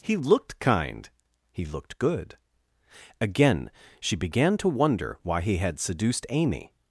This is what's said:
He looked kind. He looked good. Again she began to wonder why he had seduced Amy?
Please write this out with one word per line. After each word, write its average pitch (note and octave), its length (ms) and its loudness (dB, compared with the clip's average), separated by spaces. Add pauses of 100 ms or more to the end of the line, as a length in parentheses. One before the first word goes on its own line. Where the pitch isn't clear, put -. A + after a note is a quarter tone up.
He A3 160 -2
looked E3+ 420 2
kind. C#2+ 500 0 (420)
He F2+ 140 -6
looked D2+ 320 -10
good. C#3 400 -2 (800)
Again G2+ 520 2 (280)
she - 160 -4
began A#2 420 0
to G3+ 100 -2
wonder C#3 560 0
why E2+ 180 -2
he F#2+ 160 0
had E2+ 220 -2
seduced G2 500 -2
Amy? B2+ 440 -2 (160)